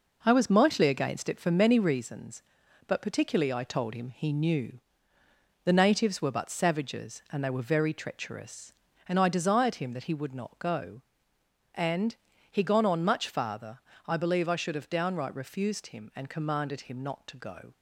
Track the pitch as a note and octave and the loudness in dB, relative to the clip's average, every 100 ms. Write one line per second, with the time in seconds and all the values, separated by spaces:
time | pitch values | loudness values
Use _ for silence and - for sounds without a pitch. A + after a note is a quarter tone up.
0 | _ _ A3+ B3+ A3+ G3+ D4+ - D3+ C#3 | _ _ 4 4 6 6 6 6 4 4
1 | C3+ - - - F3+ E3+ A3 A#3+ F#3 C3 | -2 -4 -6 -4 0 4 6 6 4 0
2 | A2+ A2+ - - _ _ _ _ - - | -4 -14 -14 -18 _ _ _ _ -4 -2
3 | G#3 - D4+ G3 C#3 B2 C3 C#3+ A2+ A#2 | 0 -2 0 2 0 -2 -2 -2 -2 -6
4 | B2 A#2+ D#3 D3 D#3+ D#3 A2+ B2 _ _ | -10 -4 -2 0 2 0 -2 -12 _ _
5 | _ _ _ _ _ _ - F#3 G3 G#3 | _ _ _ _ _ _ 2 6 6 4
6 | A3 F#3 C#3+ A2+ - - F3 D3+ C3 A#2 | 0 0 -4 -4 -6 0 0 0 -4 -8
7 | A2 - _ D3 C3+ B2+ A#2+ D#3 D#3 D#3 | -10 -16 _ -4 -2 -4 0 2 2 -2
8 | - - - - - - - _ _ _ | -10 -10 -12 -12 -12 -18 -20 _ _ _
9 | - F3+ F#3 F3+ E3+ A3 B3+ - B2+ B2 | -2 4 4 4 2 4 2 -2 -6 -6
10 | - D3+ D3 C3 A2+ _ F3 D#3+ F#2 A2 | -4 -4 -4 -8 -12 _ -4 -4 -6 -16
11 | _ _ _ _ _ _ _ - E3 E3+ | _ _ _ _ _ _ _ -4 -2 0
12 | A3 - _ _ _ - F#3 G#3+ G#3+ E3 | -2 -4 _ _ _ -2 2 4 4 2
13 | F3 A#3 - - A#2 G#2+ A2+ A#2+ _ - | 2 0 -2 -2 -4 -6 -10 -16 _ -18
14 | - E3 E3+ F3+ E3+ E3+ - D3+ - E3+ | -4 -2 0 0 0 -2 -2 -6 -4 -2
15 | F3+ F3+ C3+ C3+ C3 - G3+ G3+ - A2 | -2 -2 -4 -6 -10 -4 -4 -4 -12 -16
16 | G#2+ - C3+ D#3+ D3+ D3 C#3+ C#3 - B2+ | -14 -12 -10 -6 -2 -2 -2 -8 -10 -8
17 | C#3 - - B2+ A2 E2+ - _ | -8 -8 -14 -14 -14 -14 -18 _